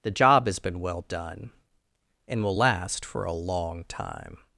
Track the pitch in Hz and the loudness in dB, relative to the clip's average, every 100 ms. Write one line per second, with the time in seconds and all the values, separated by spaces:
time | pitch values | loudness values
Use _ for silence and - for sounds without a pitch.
0 | 110 98 131 139 117 92 95 87 90 87 | -4 6 8 8 6 -4 -6 -4 -6 -6
1 | - 85 82 85 - _ _ _ _ _ | -8 -8 -8 -12 -16 _ _ _ _ _
2 | _ _ - 120 101 95 123 98 90 - | _ _ -6 -2 0 4 2 2 -4 -8
3 | - 107 92 82 87 90 85 85 82 - | -6 -6 -4 -4 -2 -2 -4 -8 -10 -8
4 | - - - - _ | -8 -8 -14 -18 _